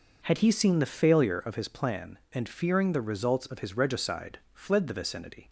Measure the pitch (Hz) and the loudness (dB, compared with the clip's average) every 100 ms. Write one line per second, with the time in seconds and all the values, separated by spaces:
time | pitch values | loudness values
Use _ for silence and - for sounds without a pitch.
0 | _ _ - 165 226 - 202 170 135 - | _ _ -2 4 4 4 4 4 0 2
1 | 160 160 117 90 117 113 104 - 131 95 | 6 6 4 0 -4 -6 -8 -4 -4 -4
2 | 87 - _ 131 113 - 170 185 190 151 | -10 -18 _ -8 -8 -4 0 0 2 -2
3 | 107 101 120 127 - 127 101 98 135 120 | -2 -2 0 0 -2 -10 -6 0 0 0
4 | - 85 87 - _ - - 196 160 101 | -4 -6 -10 -16 _ -20 0 0 0 -6
5 | - 92 87 - - | -6 -8 -12 -18 -20